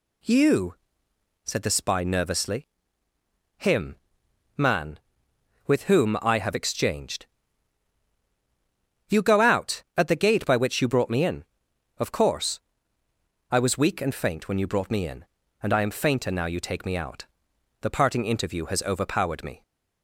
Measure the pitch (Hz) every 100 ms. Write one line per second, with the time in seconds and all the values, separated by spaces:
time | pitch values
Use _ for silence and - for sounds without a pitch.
0 | _ _ - 247 302 143 90 - _ _
1 | _ _ _ _ - 104 104 - - 92
2 | 90 92 87 90 - 110 _ _ _ _
3 | _ _ _ _ _ _ 208 131 69 -
4 | _ _ _ _ _ - 135 98 76 76
5 | _ _ _ _ _ _ - 139 - 190
6 | 107 107 113 113 101 - - - 113 73
7 | 67 - - _ _ _ _ _ _ _
8 | _ _ _ _ _ _ _ _ _ _
9 | _ 208 202 208 233 131 - - _ -
10 | 165 165 202 220 - 123 127 - 123 123
11 | 113 117 170 73 - _ _ _ _ _
12 | - - 214 80 - - _ _ _ _
13 | _ _ _ _ _ 127 123 123 156 -
14 | 135 - 107 80 - 98 95 101 92 107
15 | 82 64 - _ _ _ 107 107 104 -
16 | 156 131 - 92 85 87 - 90 95 90
17 | 69 - - _ _ _ _ _ 110 -
18 | 135 123 107 113 92 87 78 92 - 95
19 | 95 - 90 78 76 - _ _ _ _